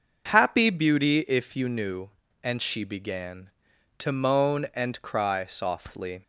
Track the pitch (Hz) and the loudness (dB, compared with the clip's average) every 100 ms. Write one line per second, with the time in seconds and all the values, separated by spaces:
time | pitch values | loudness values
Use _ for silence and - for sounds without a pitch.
0 | _ _ - 214 240 247 226 170 156 147 | _ _ 4 4 6 4 4 4 2 4
1 | 143 151 - 127 - 131 127 117 101 92 | 4 2 2 -2 -2 -4 -2 -2 -4 -6
2 | 95 _ _ _ 123 120 - 113 101 101 | -10 _ _ _ -6 -4 -4 -4 -6 -8
3 | 101 92 90 92 95 _ _ _ _ _ | -6 -6 -8 -12 -18 _ _ _ _ _
4 | 151 135 131 139 143 147 147 - 123 120 | -4 0 2 2 2 0 -4 -4 -4 -6
5 | - 113 101 95 92 - 95 87 - - | -6 -2 0 -2 -4 -4 -4 -4 -8 -10
6 | 92 90 | -10 -8